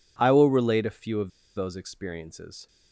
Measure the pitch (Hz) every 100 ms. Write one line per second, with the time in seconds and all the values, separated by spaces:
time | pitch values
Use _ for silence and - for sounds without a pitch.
0 | _ - 123 139 147 131 120 110 104 -
1 | - 107 95 _ _ - 92 90 - -
2 | 95 85 80 - 82 - - _ _